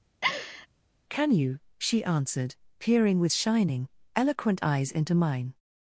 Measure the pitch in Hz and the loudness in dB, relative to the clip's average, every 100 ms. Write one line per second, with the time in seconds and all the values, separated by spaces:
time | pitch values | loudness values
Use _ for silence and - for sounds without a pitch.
0 | _ _ - 571 - - - _ _ _ | _ _ -4 -4 -10 -18 -20 _ _ _
1 | _ - 302 196 131 135 - _ - 226 | _ -2 2 2 0 -4 -14 _ -2 -2
2 | - 160 135 139 127 - - _ - 233 | 0 -2 -2 -4 -6 -8 -20 _ 2 4
3 | 214 185 170 - 220 226 180 127 127 - | 4 4 2 0 0 2 2 0 -6 -12
4 | - - 269 285 226 185 156 139 135 160 | -6 -2 0 0 -2 0 0 0 0 -2
5 | 147 175 165 127 123 - _ _ | 0 2 2 -2 -6 -12 _ _